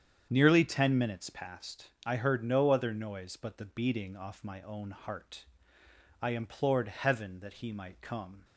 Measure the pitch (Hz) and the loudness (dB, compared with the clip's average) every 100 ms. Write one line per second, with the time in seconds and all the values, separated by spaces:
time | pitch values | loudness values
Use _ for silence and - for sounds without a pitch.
0 | _ _ _ 123 151 170 165 - 135 131 | _ _ _ 6 8 8 6 2 4 4
1 | 117 92 - - 90 90 - - - _ | 2 -2 -12 -12 -14 -12 -16 -18 -20 _
2 | 117 123 131 127 113 131 143 131 117 107 | -6 -2 0 0 2 4 4 4 2 -6
3 | 110 98 92 - 113 - 104 117 123 113 | -8 -10 -12 -12 -12 -10 -10 -2 0 0
4 | 95 95 95 - 101 95 98 104 101 98 | -6 -10 -12 -12 -12 -12 -10 -10 -10 -10
5 | - 95 _ - - _ _ _ - - | -10 -10 _ -20 -20 _ _ _ -20 -20
6 | _ _ 120 117 107 - 139 131 107 - | _ _ -4 -4 -8 -2 2 2 0 0
7 | 139 120 101 92 101 - 117 104 92 92 | 0 0 -4 -12 -14 -10 -10 -10 -12 -16
8 | - 117 92 95 - | -10 -8 -8 -16 -20